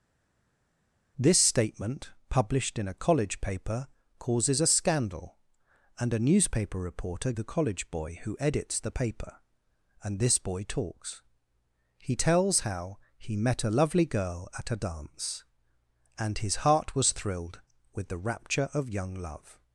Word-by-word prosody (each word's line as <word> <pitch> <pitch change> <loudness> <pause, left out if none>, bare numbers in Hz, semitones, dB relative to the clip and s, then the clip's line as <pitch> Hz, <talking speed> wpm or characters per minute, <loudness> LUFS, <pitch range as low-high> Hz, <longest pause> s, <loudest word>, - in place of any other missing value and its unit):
This 170 +8 +7
statement, 115 +2 +3 0.2
published 130 -1 0
in 105 -4 -3
a 95 - -7
college 145 - +1
paper, 110 +7 -6 0.3
causes 120 +3 +2
a 165 - +3
scandal, 150 - +3 0.6
and 120 0 -2
a 115 - 0
newspaper 130 - +3
reporter 90 +6 -5
the 110 -1 -6
college 110 - -3
boy 85 +1 -7
who 105 -2 -6
edits 140 -2 0
the 115 - -6
paper, 120 -4 -6 0.6
and 100 -1 -6
this 120 0 +5
boy 95 +1 -6
talks. - - -7 0.8
He 125 - -3
tells 180 +5 +4
how 95 -2 -7 0.2
he 110 -3 -7
met 120 +3 0
a 110 0 0
lovely 165 +2 +4
girl 95 - -4
at - - -9
a - - 0
dance, 80 -10 -6 0.7
and 110 -1 -3
his 100 -5 -1
heart 150 -1 +3
was 130 -6 +6
thrilled 90 -4 -7 0.3
with 100 -2 -8
the 95 - -7
rapture 115 - -2
of 145 -4 -2
young 95 -2 -6
love. 85 -8 -13
110 Hz, 145 wpm, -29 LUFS, 95-135 Hz, 0.8 s, This